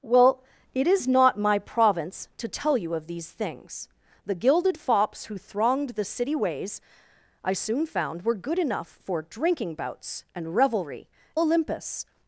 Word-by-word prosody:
Well, 250 +1 +6 0.3
it 265 +4 +1
is 370 -7 +4
not 260 -1 +6
my 210 0 +3
province 195 -7 +1
to 230 - -5
tell 295 +3 +1
you 170 -6 -5
of 160 -1 -4
these 170 -1 -8
things. - - -7 0.4
The 200 - -2
gilded 315 - +3
fops 230 -8 +1
who 210 - -8
thronged 245 +8 0
the 210 -3 -3
city 245 +8 -2
ways - - -3 0.6
I 190 - +1
soon 225 - -1
found 175 - -4
were 230 +2 +2
good 285 - -3
enough 280 - -1
for 170 -4 -5
drinking 225 - -1
bouts 160 - -7
and 165 0 -6
revelry, 220 - +1 0.3
Olympus 330 -1 0
230 Hz, 155 wpm, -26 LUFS, 190-275 Hz, 0.6 s, Well